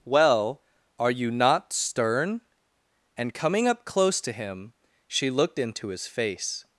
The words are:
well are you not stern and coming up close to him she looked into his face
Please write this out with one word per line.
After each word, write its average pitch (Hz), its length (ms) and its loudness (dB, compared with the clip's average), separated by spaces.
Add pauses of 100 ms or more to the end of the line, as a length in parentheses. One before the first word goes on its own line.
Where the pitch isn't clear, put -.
well 131 580 4 (340)
are 120 120 2
you 123 200 -2
not 123 420 2
stern 131 680 -2 (760)
and 120 180 -6
coming 202 340 0
up 233 160 -2
close 190 380 0
to 123 100 -6
him 101 420 -10 (320)
she - 240 -2
looked 143 280 0
into 113 300 -6
his 92 180 -8
face - 580 -6 (140)